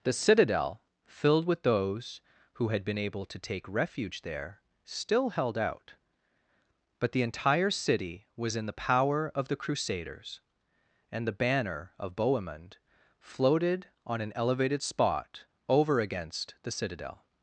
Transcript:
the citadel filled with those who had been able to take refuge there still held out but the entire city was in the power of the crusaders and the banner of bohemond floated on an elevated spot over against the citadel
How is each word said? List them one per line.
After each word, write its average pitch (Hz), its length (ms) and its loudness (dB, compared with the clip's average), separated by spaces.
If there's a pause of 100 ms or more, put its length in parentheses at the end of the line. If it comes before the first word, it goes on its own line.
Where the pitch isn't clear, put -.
the 127 100 2
citadel 110 680 4 (240)
filled 156 400 2
with 170 180 0
those 104 580 0 (320)
who 117 160 0
had 104 160 0
been 104 120 -2
able 101 280 -4
to - 120 -14
take 95 300 -6
refuge 107 540 -4
there 78 400 -8 (240)
still 247 460 0
held 120 260 -2
out - 380 -4 (1040)
but 120 100 0
the 131 100 2
entire 139 480 2
city 95 560 -2 (120)
was 117 180 -2
in 110 100 -4
the 107 160 -8
power 139 540 2
of 135 140 -2
the 143 80 -2
crusaders - 840 -6 (720)
and 113 160 -4
the 104 80 -4
banner 107 640 0
of 95 160 -8
bohemond 95 640 -2 (420)
floated 165 680 0 (200)
on 117 140 -2
an 107 160 -4
elevated 131 440 0
spot - 640 0 (240)
over 147 320 4
against 92 640 -6
the - 80 -6
citadel 87 540 -8 (180)